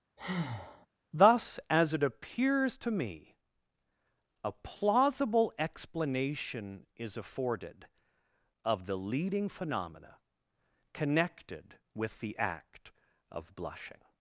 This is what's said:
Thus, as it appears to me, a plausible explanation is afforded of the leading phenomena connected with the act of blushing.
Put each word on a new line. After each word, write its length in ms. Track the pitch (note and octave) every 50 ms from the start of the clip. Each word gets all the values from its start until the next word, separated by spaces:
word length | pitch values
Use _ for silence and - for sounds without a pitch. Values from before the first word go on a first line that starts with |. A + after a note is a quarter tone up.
| _ _ _ - - - F#3 F3 D#3 B2 A2+ G2 F#2 - - - - _ _ _ _ _ -
Thus, 440 | D3+ F#3 A3 A#3+ A#3+ - - - - - _
as 240 | D#3 D#3+ E3 D3+
it 100 | D3+ D3
appears 760 | C#3+ C3 - _ - - - - B3+ C4+ C#4 C4+ C4+ B3+ - -
to 120 | - A#3+
me, 440 | A3 F#3+ C3 G#2 E2+ D2+ - - _ _ _ _ _ _ _ _ _ _ _ _ _ _ _ _ _ _ _ _ _ _
a 80 | - G#2+
plausible 1000 | - _ - - - - G3+ G#3 G#3 A#3+ C4+ C#4+ C#4 - C#4+ A3 G#3+ A#3 A3+ - - -
explanation 1300 | D#3 E3 - - - - - E3 D#3+ C#3+ C3 C3 C3+ C#3 D3 - - - - A#2+ G2+ G2 G2 F#2+ - _ _
is 220 | - A#2 A2 -
afforded 720 | A#2+ G2 - - - C3 B2 A#2 F#2 F2+ E2 - F#2+ - _ _ _ _ _ _ _ _ _ _ _ _ _ _ _ _
of 220 | A2+ A2 G2 F#2
the 120 | F#2+ F#2+
leading 520 | F#2+ F#2+ G2+ A#2 C#3 F3 F#3+ F#3+ G3+ G3+ G3+
phenomena 680 | - - F#3 D#3 C3 G2+ F2+ E2 D#2 D2 D2+ - - _ _ _ _ _ _ _ _ _ _ _ _ _ _ _ -
connected 840 | - D#3 C#3+ D3 D#3+ E3+ F3+ - - - - F2 D2+ E2 - - _ _ _ _
with 280 | G#2+ A2 A2 - -
the 160 | - G#2+ A2
act 560 | - A2+ F#2+ E2+ D#2 - _ _ - _ - _ _ _ _ _ _ _ _
of 240 | - - E2+ - -
blushing. 460 | - F2 D2+ - - - - - _ _ _ _ _